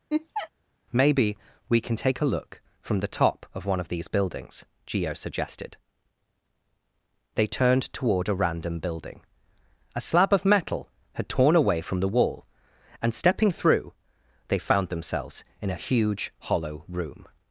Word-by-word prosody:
"Maybe 130 -5 +4 0.3
we 115 -1 +4
can 115 0 -3
take 130 +5 0
a - - +3
look 140 - -3 0.2
from - - -2
the - - -4
top - - +2
of 95 0 -8
one 95 -2 0
of 90 - -6
these 85 -1 -3
buildings," 100 -4 -2 0.2
Geo - - -1
suggested. - - -4 1.6
They 110 - +3
turned 125 +2 +3
toward 100 -7 0
a 105 - +2
random 85 -2 -2
building. 80 -2 -7 0.7
A - - -1
slab 185 +4 +5
of 195 0 +4
metal 200 -2 +2 0.2
had - - -5
torn 145 +6 +5
away 105 - +4
from 90 +2 -3
the 95 +1 +1
wall, 120 +5 +1 0.6
and 115 0 +1
stepping 190 - +4
through, - - +2 0.5
they - - +1
found 95 -3 +1
themselves 85 -2 -3 0.2
in 100 - -2
a 90 -3 -5
huge 105 -5 +1
hollow 75 0 -3
room. 90 -4 -7
105 Hz, 145 wpm, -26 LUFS, 90-130 Hz, 1.6 s, slab